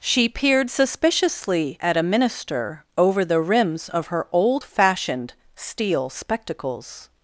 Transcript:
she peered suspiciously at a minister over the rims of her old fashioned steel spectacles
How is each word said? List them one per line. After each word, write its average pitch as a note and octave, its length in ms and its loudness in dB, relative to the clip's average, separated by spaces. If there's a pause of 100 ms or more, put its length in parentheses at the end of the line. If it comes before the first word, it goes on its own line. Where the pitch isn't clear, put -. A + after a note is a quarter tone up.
she A#3+ 240 2
peered C4+ 440 0
suspiciously C4 1120 0
at E3+ 160 0
a E3 60 2
minister E3 800 -2 (140)
over F#3+ 260 4
the E3 160 2
rims F3 480 0
of E3 200 -4
her E3+ 220 -4
old A#3 320 2
fashioned E3+ 760 0 (200)
steel D#3+ 540 -2
spectacles - 1000 -8 (140)